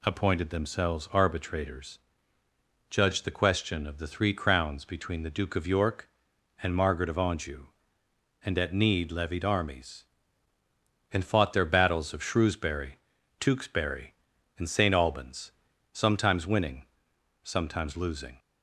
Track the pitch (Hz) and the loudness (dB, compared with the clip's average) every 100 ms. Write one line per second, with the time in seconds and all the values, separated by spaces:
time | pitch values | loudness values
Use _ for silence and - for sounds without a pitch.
0 | 107 92 101 90 82 85 78 - 87 82 | -2 0 2 2 -2 -4 -4 -2 -2 -2
1 | - 98 92 82 - 80 71 65 - - | -2 2 2 2 -6 -8 -8 -12 -16 -20
2 | _ _ _ _ _ _ _ _ _ - | _ _ _ _ _ _ _ _ _ 2
3 | 98 85 - - 101 90 - 80 73 71 | 4 2 -6 2 2 2 -4 -6 -6 -8
4 | 78 - 104 101 - 92 78 71 - 82 | -10 0 0 2 2 2 2 -6 -10 -12
5 | - 82 80 78 95 92 82 95 107 110 | -6 -6 -4 -4 -4 -4 0 2 2 0
6 | - _ _ _ _ _ 92 90 95 87 | -20 _ _ _ _ _ -4 2 2 2
7 | 85 82 90 80 - 69 71 _ _ _ | -2 0 0 -2 -6 -14 -18 _ _ _
8 | _ _ _ _ 104 87 87 95 110 92 | _ _ _ _ -4 -2 0 2 2 2
9 | 82 85 85 90 95 98 78 65 - - | -2 -4 -4 -2 0 0 -2 -10 -18 -20
10 | _ _ _ _ _ _ _ _ _ _ | _ _ _ _ _ _ _ _ _ _
11 | _ 98 90 110 101 98 82 92 92 85 | _ -4 2 4 4 2 4 6 6 2
12 | 76 - - 117 110 - 80 73 69 - | -4 -8 -2 2 2 2 -4 -4 -8 -14
13 | _ _ _ _ - 135 - - 76 67 | _ _ _ _ 0 0 -2 -4 -2 -6
14 | - _ _ _ _ - 85 - 104 92 | -12 _ _ _ _ -8 -4 2 4 6
15 | 82 69 64 - - _ _ _ _ - | 2 0 -12 -14 -16 _ _ _ _ 0
16 | 110 104 104 90 85 104 78 65 - _ | 2 4 2 2 0 0 0 -8 -18 _
17 | _ _ _ _ - 95 80 85 78 80 | _ _ _ _ -4 -2 -2 -4 -6 -4
18 | 90 73 64 62 _ _ | -6 -6 -12 -18 _ _